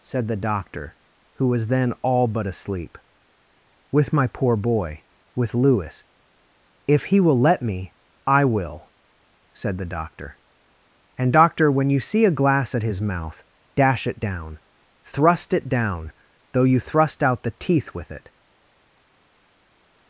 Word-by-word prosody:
said 125 -4 -4
the 115 - -3
doctor, 105 -3 -6 0.4
who 130 - -1
was 120 -3 0
then 130 -1 0
all 125 -1 +2
but 110 -2 -4
asleep. 95 -2 -6 0.9
"With 145 +1 +2
my 145 -4 +3
poor 125 -1 0
boy; 100 -8 -3 0.3
with 120 -4 -2
Louis." 120 - +1 0.8
"If 145 0 +3
he 200 - +3
will 160 -9 +4
let 155 +6 +4
me, 95 -6 -6 0.3
I 140 +1 +5
will," 95 - -3 0.6
said 95 - -4
the 95 - -7
doctor. 80 -2 -11 0.8
"And, 125 0 0
doctor, 155 0 +5
when 135 0 +1
you 140 - +3
see 215 - +2
a 180 -9 +2
glass 140 -2 +2
at 120 -3 -2
his 105 -4 -3
mouth, 85 -6 -6 0.3
dash 135 -3 +3
it - - -5
down; 85 -7 -7 0.4
thrust 165 +5 +3
it 165 -7 -1
down, 100 -11 -3 0.4
though 125 - +2
you 130 -1 +4
thrust 155 +5 +1
out 125 -2 +1
the 120 - -3
teeth 155 - -1
with - - -12
it. - - -16
125 Hz, 145 wpm, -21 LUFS, 100-140 Hz, 0.9 s, I